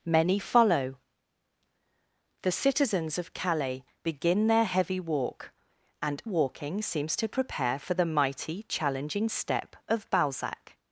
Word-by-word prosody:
Many 170 +4 +4
follow. 175 - +4 1.4
The 185 - +1
citizens 195 - +1
of 175 - -7
Calais 140 -8 -1 0.2
begin 170 +6 +2
their 225 0 +6
heavy 185 -2 0
walk, 155 -7 -3 0.5
and 145 -1 -3
walking 160 - -1
seems 155 -6 -1
to 220 - +1
prepare 140 - -1
for 180 - -3
the 180 -1 +2
mighty, 155 +5 -1
challenging 150 +9 -1
step - - -2
of 225 -2 -1
Balzac. 140 -3 -1
170 Hz, 120 wpm, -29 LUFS, 145-205 Hz, 1.4 s, their